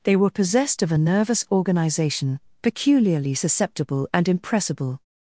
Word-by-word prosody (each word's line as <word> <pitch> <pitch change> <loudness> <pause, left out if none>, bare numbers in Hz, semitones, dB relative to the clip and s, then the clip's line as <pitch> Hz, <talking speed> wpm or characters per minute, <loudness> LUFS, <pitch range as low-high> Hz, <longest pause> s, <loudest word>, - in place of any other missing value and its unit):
They 200 -2 +3
were 195 0 +3
possessed 230 +9 +1
of 190 -5 0
a 160 - +2
nervous 200 +8 +2
organization 160 -7 0 0.2
peculiarly 215 - +2
susceptible 145 -3 -1
and 175 +1 +2
impressible. 160 - -2
175 Hz, 125 wpm, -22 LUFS, 150-200 Hz, 0.2 s, They